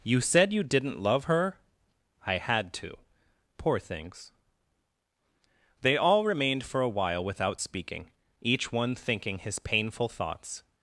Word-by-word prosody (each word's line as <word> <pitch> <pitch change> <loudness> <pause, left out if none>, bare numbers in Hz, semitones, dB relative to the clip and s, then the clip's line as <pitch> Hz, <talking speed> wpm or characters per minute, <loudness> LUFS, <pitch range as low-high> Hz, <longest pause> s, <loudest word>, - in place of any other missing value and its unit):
"You 125 +3 +3
said 175 +9 +6
you 210 -1 +1
didn't 140 -4 0
love 105 +8 +1
her?" 170 +3 +1 0.7
"I 95 -1 +1
had 110 -1 -1
to." - - -10 0.6
"Poor - - 0
things!" - - -12 1.5
They 130 +2 +5
all 205 +7 +5
remained 135 - +1
for 130 - -2
a 125 - +1
while 90 -4 -1
without 100 0 -3
speaking, - - -7 0.3
each 125 +3 +1
one 120 +1 0
thinking 105 -5 -3
his 105 +1 -5
painful 110 +1 0
thoughts. 115 - -8
125 Hz, 140 wpm, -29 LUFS, 105-140 Hz, 1.5 s, said